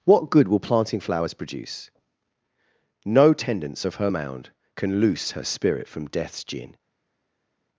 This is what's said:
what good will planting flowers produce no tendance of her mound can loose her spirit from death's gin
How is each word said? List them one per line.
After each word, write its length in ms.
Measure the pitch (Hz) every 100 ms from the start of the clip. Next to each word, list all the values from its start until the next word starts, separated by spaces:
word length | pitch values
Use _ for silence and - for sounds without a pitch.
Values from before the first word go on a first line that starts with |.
what 280 | - 202 151
good 160 | 156 101
will 120 | 101
planting 400 | - 117 110 104
flowers 360 | - 85 82
produce 560 | - 78 67 53 - - _ _ _ _ _ _ _ _ _ _ _
no 280 | 101 117 151
tendance 500 | 151 - 104 73 67
of 120 | 92 -
her 140 | 101
mound 440 | 82 71 65 65 _ _ -
can 240 | 98 98
loose 320 | 110 80 -
her 120 | -
spirit 440 | 65 - 95 71 -
from 200 | - 73
death's 360 | 85 78 -
gin 320 | - 69 60 _ _ _ _ _ _ _ _ _ _